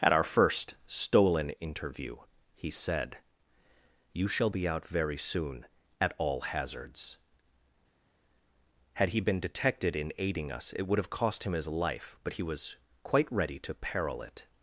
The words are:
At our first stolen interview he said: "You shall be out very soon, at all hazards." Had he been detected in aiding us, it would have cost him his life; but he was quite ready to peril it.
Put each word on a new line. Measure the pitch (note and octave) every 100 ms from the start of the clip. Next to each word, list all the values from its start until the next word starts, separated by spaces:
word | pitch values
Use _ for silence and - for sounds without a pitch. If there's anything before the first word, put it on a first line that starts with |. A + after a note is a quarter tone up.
At | D#2+
our | D#2+
first | D#2+ - F2 - - - -
stolen | - - A2 G2 E2 D2 -
interview | D#2+ D2+ D2 C2 B1 A#1 - _ _
he | - D#2+
said: | - - D#2 B1 - _ _ _ _ _ _ _ _ _
"You | - G2
shall | - A2+
be | F#2+ F2
out | D#2+ -
very | F2 D#2 C#2+
soon, | - F#2 D2+ B1+ - _ _ _
at | F#2 -
all | D#2 C2
hazards." | - D2+ C2+ B1+ A1+ - - - _ _ _ _ _ _ _ _ _ _ _ _ _ _ _ _ _
Had | - F#2+
he | A2
been | G2 F#2
detected | F2+ - C3+ - F#2 D#2+
in | D2+ -
aiding | F#2+ E2 D2
us, | B1 - -
it |
would | F#2+ G2+
have | F#2
cost | - A2+ -
him | G2+
his | E2+ D#2
life; | D#2 E2+ B1 - -
but | -
he | -
was | E2+ D2+ - - _ _
quite | - C#3 D3+
ready | A2+ D#2 E2+
to | -
peril | - - G2 D#2 B1
it. | A1+ - - _